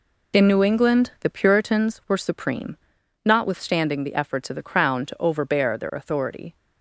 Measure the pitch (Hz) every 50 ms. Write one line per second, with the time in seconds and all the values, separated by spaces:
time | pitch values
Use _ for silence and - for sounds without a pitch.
0 | _ _ _ _ _ _ - 202 202 196 196 196 196 202 220 226 240 240 240 247
1 | 247 - - _ - 165 _ - - 196 196 208 214 - 220 214 220 220 - -
2 | _ - 196 190 - - 170 - - 147 123 - - - 156 _ _ _ _ _
3 | _ _ _ _ _ 214 220 233 - - 175 - - - 185 165 160 151 147 143
4 | 139 143 - 147 147 _ - 135 - - 135 147 - - - 185 165 139 131 127
5 | 127 - - - - 170 156 151 143 139 147 143 135 120 110 117 - 78 - 143
6 | - - 156 143 131 123 - - - 170 _ _ _ _ _ _